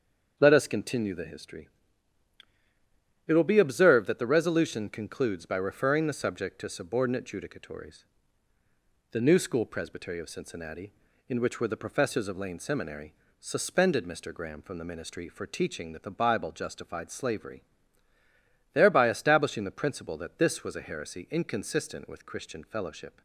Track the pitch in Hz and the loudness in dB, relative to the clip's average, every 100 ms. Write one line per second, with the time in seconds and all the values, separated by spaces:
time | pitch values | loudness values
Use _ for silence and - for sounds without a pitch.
0 | _ _ _ _ 143 147 - 107 - 127 | _ _ _ _ 8 8 4 -6 -2 -2
1 | 104 85 78 73 - 80 76 _ _ _ | -2 -4 -10 -12 -14 -16 -16 _ _ _
2 | _ _ _ _ - _ _ _ _ _ | _ _ _ _ -20 _ _ _ _ _
3 | _ _ - 160 156 214 151 120 180 123 | _ _ 2 4 6 6 4 6 8 8
4 | 98 110 120 160 165 165 160 117 104 - | 6 -4 2 2 4 2 2 -2 -6 -8
5 | 104 - 123 90 - 95 95 - 135 151 | -10 -2 -2 -2 -4 -2 -2 -2 0 2
6 | 160 - 104 92 92 - 101 - 87 120 | 0 -2 -4 -4 -8 -6 -10 -10 -2 0
7 | 127 123 - 98 82 - - 85 80 - | 0 -2 -4 -10 -10 -16 -14 -14 -14 -20
8 | _ _ _ _ _ _ _ _ _ _ | _ _ _ _ _ _ _ _ _ _
9 | _ 113 127 180 - 131 101 - 82 - | _ 2 6 6 4 0 0 -4 -6 -8
10 | - 85 82 - 85 87 80 78 101 _ | -8 -8 -8 -12 -12 -12 -10 -10 -14 _
11 | _ _ _ 120 120 - 113 104 110 - | _ _ _ 0 0 0 -4 -2 -4 0
12 | 139 131 101 90 98 85 - 143 80 73 | 0 0 -4 -6 -8 -8 -6 -6 -6 -10
13 | 78 _ _ _ - 131 - - 185 139 | -14 _ _ _ -8 -6 -2 2 4 2
14 | 87 80 - 78 80 76 - 87 85 82 | -4 -10 -10 -10 -10 -10 -12 -10 -8 -10
15 | 80 - 82 - 95 - - - 82 80 | -10 -10 -12 -10 -12 -4 -4 -4 -12 -12
16 | - 92 117 113 82 - 85 - 87 85 | -14 0 2 2 -2 -8 -10 -10 -10 -10
17 | 85 - 127 107 67 65 _ _ _ _ | -10 -6 -4 -4 -8 -16 _ _ _ _
18 | _ _ _ _ _ _ _ - 202 156 | _ _ _ _ _ _ _ 6 8 8
19 | 120 110 151 151 143 - 95 - - - | 4 4 4 4 4 -2 -6 -2 -4 -4
20 | - 78 85 - 160 - 101 82 - 80 | -10 -8 -10 0 0 2 -8 -10 -10 -10
21 | 71 90 - 165 165 110 - 156 - 73 | -10 -12 -6 -4 -4 -6 -2 -4 -4 -12
22 | - 80 - 101 - 80 76 110 87 - | -12 -16 -12 -12 -10 -14 -8 -8 -8 -10
23 | 73 _ | -18 _